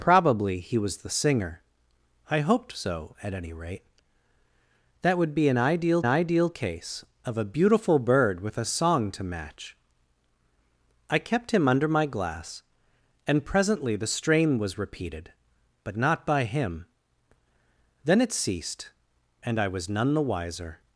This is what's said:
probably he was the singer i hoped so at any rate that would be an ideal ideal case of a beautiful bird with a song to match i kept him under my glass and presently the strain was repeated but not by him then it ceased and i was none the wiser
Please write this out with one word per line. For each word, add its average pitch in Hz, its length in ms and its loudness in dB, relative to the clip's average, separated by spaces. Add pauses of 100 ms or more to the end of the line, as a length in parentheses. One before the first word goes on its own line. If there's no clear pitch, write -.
probably 113 600 4
he 117 180 -2
was 101 180 -2
the - 140 -12
singer 107 500 0 (680)
i 156 80 2
hoped 185 360 0
so 82 460 -8
at 98 140 -8
any 85 180 -10
rate 82 300 -12 (1200)
that 175 160 2
would 156 160 0
be 156 120 4
an 127 120 4
ideal 165 460 2
ideal 170 420 2
case - 580 -8 (200)
of 113 120 -4
a 110 80 0
beautiful 175 540 4
bird 120 400 4
with 104 180 -6
a 120 60 -4
song 139 500 0
to 95 120 -10
match 85 500 -10 (1300)
i 156 100 2
kept 233 320 -2
him 175 160 4
under 135 220 4
my 156 180 2
glass 85 560 -8 (640)
and 147 180 2
presently 190 520 0
the 104 100 -4
strain 156 500 2
was 104 220 -4
repeated 82 520 -10 (520)
but 101 140 -8
not 147 280 0
by 143 200 2
him 98 400 -4 (1200)
then 185 160 4
it 247 100 0
ceased - 600 -6 (540)
and 117 140 -2
i 104 80 0
was 90 220 -6
none 117 260 0
the 156 60 2
wiser 87 580 -6 (160)